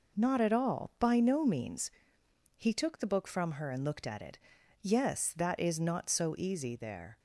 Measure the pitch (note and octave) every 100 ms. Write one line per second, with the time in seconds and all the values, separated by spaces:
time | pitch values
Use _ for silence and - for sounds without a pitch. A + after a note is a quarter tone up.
0 | _ G3+ B3 C4 A3 A3+ C4 D#3 - _
1 | A#3+ A#3+ A#3 C#4+ D4 D3 - F2 - _
2 | _ _ _ _ _ _ A3+ G#3+ D#4+ -
3 | G#3 G3 - F#3+ E3+ C#3+ D3 C3 C#3+ -
4 | B2 G#2 E2 - - _ _ _ F#3 A3+
5 | C4+ - - D#3+ F3 - E3+ D#3+ E3 E3+
6 | - - E3 D#3 F3+ F#3+ B2+ A#2+ A2+ F#2+
7 | E2+ -